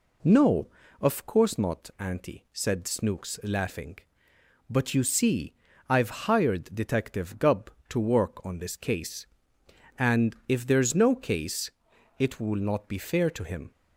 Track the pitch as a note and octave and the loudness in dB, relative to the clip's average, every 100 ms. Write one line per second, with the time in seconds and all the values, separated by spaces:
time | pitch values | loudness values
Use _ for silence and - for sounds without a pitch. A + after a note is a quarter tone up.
0 | _ _ D3+ A#3+ C4+ F2 - _ - _ | _ _ 4 6 6 2 -2 _ -20 _
1 | C#3 - - A3 A3+ - F#2+ D#2+ - - | -2 -2 0 2 2 2 -2 -2 -10 -8
2 | G2 F2+ - E2 _ - G#2+ F#2 F2 - | -6 -6 -8 -14 _ -6 -2 -2 -4 -2
3 | A2 F#2 - - G#2 G2+ F#2 - D2+ - | -2 -4 -8 -8 -4 -2 -2 -6 -12 -16
4 | _ _ _ _ _ _ _ B2+ - C3+ | _ _ _ _ _ _ _ -2 0 0
5 | B2 - A#3 B2 D2+ _ _ _ - C3 | 0 2 2 0 -4 _ _ _ 0 2
6 | A#2 - - A3+ D3 F#2 - G#2 G#2+ A2+ | 2 -4 0 2 2 0 -4 -8 -2 -2
7 | - G2+ F2 - D3+ G2+ - _ _ B2+ | -2 -8 -8 0 2 2 -4 _ _ -4
8 | A2 A#2+ F#2 - G2 F2 F2 - - F#2 | 2 2 2 -4 -10 -8 -8 -8 -4 -4
9 | E2+ - - _ _ _ _ _ - - | -6 -12 -16 _ _ _ _ _ -20 -2
10 | B2 A#2 A2+ - - B2+ B2 C3+ B2+ E3 | 2 4 2 -2 -2 -2 2 2 4 4
11 | A#3 B3+ - F2 D2+ - - _ _ _ | 4 2 -2 -4 -2 -6 -8 _ _ _
12 | _ _ C3 - A2 G#2 G2+ G#2 _ G2 | _ _ -2 -2 -2 -2 -2 -2 _ -10
13 | - E3+ E3 - F2 E2+ - _ _ | -2 0 0 -2 -8 -8 -8 _ _